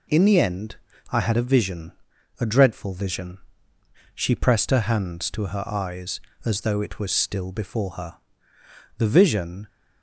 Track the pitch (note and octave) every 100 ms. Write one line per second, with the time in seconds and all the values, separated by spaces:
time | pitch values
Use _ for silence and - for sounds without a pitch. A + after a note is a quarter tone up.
0 | _ D#3 G3+ G3 G2+ F2+ G#2+ - _ _
1 | - A#2+ F#2+ A2+ B2 C3 F#2+ E2+ D#2+ _
2 | _ _ _ _ A2+ A#2 C3+ - G2 F2+
3 | F#2+ - F2+ F2+ - _ _ _ _ _
4 | _ - - A#2 - A2+ - C3 G2+ A2
5 | F#2 E2+ - - G2 G2 - G2+ F#2 F2+
6 | F2+ - - _ A#2 G2+ A2 G#2 G2+ -
7 | G2+ - - G2 F#2 F#2+ G2+ A2+ F#2+ F2+
8 | F2 - _ _ _ _ _ - _ -
9 | A2 C3+ F#3+ G#2 E2+ F#2 G#2+ _ _ _